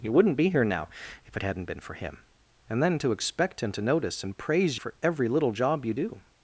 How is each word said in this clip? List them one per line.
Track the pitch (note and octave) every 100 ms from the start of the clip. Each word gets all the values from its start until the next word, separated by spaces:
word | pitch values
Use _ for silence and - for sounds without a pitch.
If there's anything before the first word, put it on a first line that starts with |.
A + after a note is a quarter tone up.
You | A2
wouldn't | C3+ G#3+ C#3
be | F3+
here | E3
now, | A2+ F2 D#2 - - -
if | - G#2+
it |
hadn't | G2 F#2
been | F2 E2
for | -
him. | F#2+ D#2+ - _ _ _ _ -
And | A2+
then | E3+ D#3+
to | C3+
expect | G#2 - - F#3 -
him | A2
to | G2
notice | G#2+ D#3+ G#2 -
and | F#2+ G2
praise | - D#3+ F3+ B2+
for | A#2 -
every | E3 D#3 A#2
little | C#3 C3+
job | G#2+ B2+ D#3
you | A2+
do!" | A2 G#3+ G#2+ - _